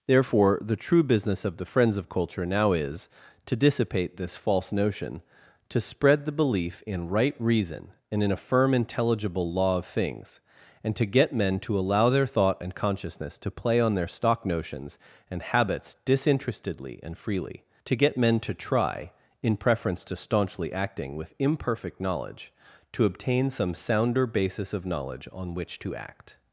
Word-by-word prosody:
Therefore 120 Hz, -7 st, +5 dB
the 110 Hz, +1 st, -1 dB
true 170 Hz, +9 st, +4 dB
business 105 Hz, -7 st, +1 dB
of 95 Hz, -5 st, -3 dB
the 90 Hz, -, -6 dB
friends 115 Hz, +1 st, +3 dB
of 95 Hz, -3 st, -6 dB
culture 90 Hz, 0 st, -3 dB
now 100 Hz, +3 st, +3 dB
is, 75 Hz, -1 st, -4 dB, 0.4 s
to -, -, -1 dB
dissipate 120 Hz, -9 st, +2 dB
this 90 Hz, -2 st, -7 dB
false 95 Hz, -3 st, -1 dB
notion, 100 Hz, 0 st, -2 dB, 0.5 s
to -, -, +1 dB
spread 145 Hz, +1 st, +3 dB
the 155 Hz, -, -2 dB
belief 115 Hz, -, -1 dB
in 90 Hz, -5 st, -5 dB
right 115 Hz, +9 st, +2 dB
reason 110 Hz, -8 st, 0 dB, 0.2 s
and 105 Hz, -1 st, 0 dB
in 100 Hz, -1 st, +2 dB
a 95 Hz, -, 0 dB
firm 130 Hz, +4 st, +3 dB
intelligible 110 Hz, -7 st, 0 dB
law 95 Hz, +1 st, +2 dB
of 90 Hz, -, -5 dB
things, -, -, -5 dB, 0.4 s
and 110 Hz, 0 st, -2 dB
to 115 Hz, -, +1 dB
get 135 Hz, +9 st, +4 dB
men 95 Hz, -5 st, +1 dB
to 105 Hz, 0 st, -2 dB
allow 100 Hz, +5 st, +4 dB
their 135 Hz, +1 st, +4 dB
thought 100 Hz, -8 st, +2 dB
and 90 Hz, +2 st, -8 dB
consciousness 100 Hz, -1 st, -4 dB
to -, -, -6 dB
play 120 Hz, 0 st, +1 dB
on 110 Hz, -3 st, +3 dB
their 90 Hz, -3 st, -1 dB
stock 115 Hz, +2 st, 0 dB
notions 80 Hz, -5 st, -5 dB, 0.3 s
and -, -, -7 dB
habits -, -, 0 dB
disinterestedly 130 Hz, -, 0 dB
and 80 Hz, +2 st, -11 dB
freely; 100 Hz, -5 st, -5 dB, 0.2 s
to -, -, +1 dB
get 145 Hz, -1 st, +3 dB
men 115 Hz, -2 st, +4 dB
to 115 Hz, -, -5 dB
try, -, -, -1 dB, 0.3 s
in 110 Hz, -3 st, +1 dB
preference 100 Hz, -4 st, +1 dB
to 95 Hz, -, -7 dB
staunchly 100 Hz, -3 st, -1 dB
acting 95 Hz, -7 st, -5 dB
with 80 Hz, +1 st, -10 dB
imperfect 135 Hz, -8 st, -1 dB
knowledge, 95 Hz, -3 st, -5 dB, 0.4 s
to -, -, +2 dB
obtain 125 Hz, +7 st, +1 dB
some 90 Hz, -10 st, -2 dB
sounder 120 Hz, +6 st, +1 dB
basis 100 Hz, -2 st, -2 dB
of 95 Hz, -3 st, -4 dB
knowledge 70 Hz, -7 st, -5 dB
on 90 Hz, -2 st, -8 dB
which 90 Hz, -2 st, -7 dB
to -, -, -7 dB
act. -, -, -14 dB
105 Hz, 170 wpm, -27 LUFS, 95-120 Hz, 0.5 s, Therefore